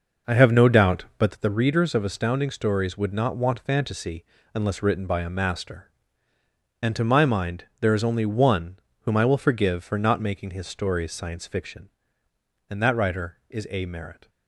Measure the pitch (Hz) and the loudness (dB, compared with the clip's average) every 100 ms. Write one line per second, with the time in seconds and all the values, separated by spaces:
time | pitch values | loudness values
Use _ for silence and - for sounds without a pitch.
0 | _ _ - 117 131 117 123 113 95 90 | _ _ -2 4 6 8 8 8 6 2
1 | - _ 107 - 107 101 131 160 170 120 | -6 _ -2 0 -2 0 2 2 0 0
2 | 101 - 117 135 143 - 110 98 95 95 | -4 -4 -2 -2 -4 -4 -2 0 -2 -4
3 | 101 101 117 98 123 120 - 139 139 101 | -4 -2 -4 -2 -2 -2 -2 -2 -2 -8
4 | 92 82 _ _ _ 113 104 92 101 90 | -8 -10 _ _ _ -2 -2 0 0 0
5 | 92 87 87 92 95 87 - 90 - _ | -2 -2 -2 -2 -2 -4 -10 -16 -20 _
6 | _ _ _ _ _ _ _ _ 117 110 | _ _ _ _ _ _ _ _ -6 -2
7 | 113 135 151 104 87 87 - _ 110 107 | 2 4 4 2 -2 -8 -16 _ 0 2
8 | 117 117 107 107 135 92 85 95 _ _ | 0 -2 -2 2 4 2 -2 -16 _ _
9 | - 107 120 139 - 117 98 87 - 104 | -2 2 2 2 0 0 0 0 -4 -2
10 | 107 117 107 98 98 90 90 - 101 87 | 0 0 -2 -6 -8 -10 -12 -6 -4 -2
11 | 82 - 87 85 - 95 - - 95 _ | -4 -8 -10 -10 -8 -10 -10 -18 -20 _
12 | _ _ _ _ _ _ _ 101 117 117 | _ _ _ _ _ _ _ -2 0 2
13 | 98 90 87 _ _ 113 101 98 92 85 | -2 -2 -8 _ _ -12 -8 -6 -6 -8
14 | - - _ _ | -12 -18 _ _